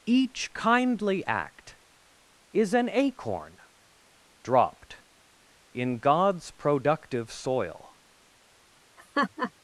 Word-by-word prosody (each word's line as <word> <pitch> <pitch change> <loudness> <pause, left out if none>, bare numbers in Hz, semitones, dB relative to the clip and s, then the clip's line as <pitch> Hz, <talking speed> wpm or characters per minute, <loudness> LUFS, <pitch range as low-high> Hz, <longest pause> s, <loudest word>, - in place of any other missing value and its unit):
Each 255 +1 +1
kindly 225 -4 +2
act - - -5 0.8
is 215 -2 +2
an 245 0 +3
acorn 115 - -2 0.9
dropped - - +1 0.7
In 125 0 -3
God's 165 - +3
productive 145 -4 -1
soil. 130 -1 -5
180 Hz, 70 wpm, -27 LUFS, -, 0.9 s, an